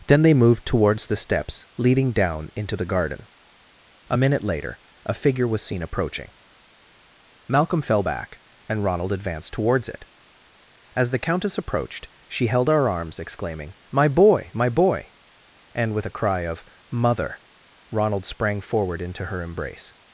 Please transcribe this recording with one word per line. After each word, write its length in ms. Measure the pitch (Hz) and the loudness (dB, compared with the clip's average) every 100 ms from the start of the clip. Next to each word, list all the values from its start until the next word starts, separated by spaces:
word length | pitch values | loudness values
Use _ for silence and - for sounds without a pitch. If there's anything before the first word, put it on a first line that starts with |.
| - | 6
Then 140 | 143 | 6
they 100 | 160 | 8
moved 320 | 143 117 117 | 8 6 4
towards 420 | - 120 104 107 - | 2 4 4 2 -2
the 80 | |
steps 520 | 104 - 82 - - - - | -4 -2 -2 -2 -10 -10 0
leading 340 | 123 131 135 | 2 2 2
down 380 | 107 90 78 78 | 0 0 -2 -8
into 200 | - 101 | -8 -6
the 100 | 90 | -4
garden. 420 | 90 92 80 67 - _ - _ _ _ _ _ - | -2 0 -2 -6 -14 _ -20 _ _ _ _ _ -4
A 80 | |
minute 280 | 123 135 - | 0 2 2
later 360 | 101 78 67 - - _ | -2 -4 -6 -12 -20 _
a 80 | - | -8
figure 340 | - 147 131 120 | 0 0 2 0
was 140 | 110 | 0
seen 220 | - 95 | -4 -6
approaching. 460 | 80 - 78 - - - - - _ _ - - _ _ _ _ - | -6 -4 -4 -6 -12 -20 -20 -20 _ _ -20 -20 _ _ _ _ -2
Malcolm 340 | 135 165 165 | 0 2 -2
fell 220 | - 107 | 0 0
back, 400 | 90 64 - - - - - | 0 -4 -10 -18 -20 -20 -6
and 160 | 107 | -2
Ronald 280 | 101 90 92 | 0 0 -2
advanced 400 | 98 98 78 - | -2 -4 -6 -6
towards 360 | - 110 127 - | -2 0 0 -2
it. 180 | - - - - - - _ - - - | -10 -18 -20 -20 -20 -20 _ -20 -20 -8
As 160 | - 120 | -2 0
the 80 | 123 | 0
countess 400 | - 180 202 - | -2 -2 -2 -6
approached 500 | - 82 65 - - - - | -4 -4 -4 -10 -16 -20 -12
she 180 | - 117 | -4 0
held 240 | 123 127 | 2 2
our 180 | 156 127 | 2 2
arms, 300 | 87 82 78 | 0 -6 -8
exclaiming: 560 | 82 - 90 78 76 - - | -10 -8 -8 -8 -12 -16 -4
"My 180 | 135 147 | 2 2
boy, 420 | 139 208 143 - | 6 6 6 -2
my 140 | 110 123 | -2 0
boy!" 440 | 120 185 92 - - _ - - _ - | 2 2 0 -8 -20 _ -20 -20 _ -10
and 200 | - 113 | -4 -2
with 120 | 107 | -2
a 60 | 104 | -4
cry 300 | - 107 92 | -2 -2 0
of 240 | 85 82 - - _ | -4 -6 -12 -20 _
"Mother!" 500 | 120 120 117 76 - - _ _ - _ | 0 0 0 -4 -8 -20 _ _ -20 _
Ronald 340 | 110 107 101 | -2 0 -2
sprang 360 | 95 - 107 104 | -6 -4 -2 -2
forward 400 | - 113 95 85 | -2 0 0 -4
into 260 | 87 90 92 | -6 -8 -8
her 160 | 92 | -6
embrace. 520 | 85 82 71 - - - - | -6 -8 -8 -10 -16 -16 -20